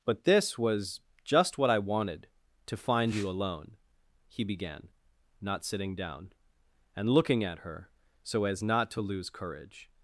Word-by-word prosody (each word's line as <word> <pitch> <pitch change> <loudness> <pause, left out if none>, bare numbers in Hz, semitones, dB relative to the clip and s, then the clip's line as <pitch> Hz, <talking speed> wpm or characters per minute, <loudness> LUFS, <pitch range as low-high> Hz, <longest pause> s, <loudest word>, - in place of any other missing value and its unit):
"But - - 0
this 200 +2 +6
was 105 -5 -1 0.2
just 180 0 +4
what 135 -2 +4
I 115 -2 +5
wanted, 105 -1 -3 0.4
to - - -6
find 115 -2 +1
you 100 -2 -1
alone," 95 +1 -5 0.5
he 115 - -4
began, 95 -7 -7 0.5
not 100 0 -4
sitting 95 -3 -4
down, - - -9 0.6
and 105 +4 -1
looking 135 -6 +5
at 85 -5 -6
her, - - -13 0.3
so 105 +10 -1
as 100 0 -1
not 115 +1 +2
to 110 - -4
lose 95 -2 -5
courage. - - -12
105 Hz, 155 wpm, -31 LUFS, 95-115 Hz, 0.6 s, this